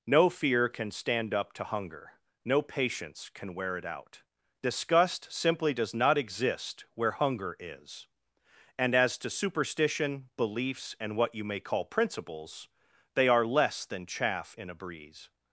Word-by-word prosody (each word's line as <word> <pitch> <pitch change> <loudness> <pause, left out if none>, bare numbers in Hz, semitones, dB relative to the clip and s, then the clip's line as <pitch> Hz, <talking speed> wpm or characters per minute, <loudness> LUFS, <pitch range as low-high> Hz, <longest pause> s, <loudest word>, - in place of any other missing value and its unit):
No 165 +5 +7
fear 130 -8 +3
can 110 -3 -6
stand 110 +3 -1
up 100 -1 -1
to - - -6
hunger, 100 -7 -7 0.3
no 135 +5 +3
patience 135 -4 -4
can 95 -2 -11
wear 95 0 -4
it 90 - -9
out, - - -10 0.4
disgust 170 +2 +3
simply 160 -3 +1
does 115 -4 -2
not 125 +6 +5
exist 115 -3 -2
where - - +1
hunger 130 -9 -1
is; - - -13 0.7
and 125 -1 +3
as 125 -1 +6
to - - -5
superstition, 150 -6 -1
beliefs, 125 +4 -3
and 105 -1 -5
what 120 0 +1
you 110 - -6
may 105 -1 -4
call - - -3
principles, 80 0 -4 0.5
they 130 -1 +5
are 120 -2 +6
less 135 +7 +2
than 90 -2 -9
chaff - - -2
in 90 - -11
a - - -11
breeze. 80 -4 -14
120 Hz, 155 wpm, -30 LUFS, 100-140 Hz, 0.7 s, No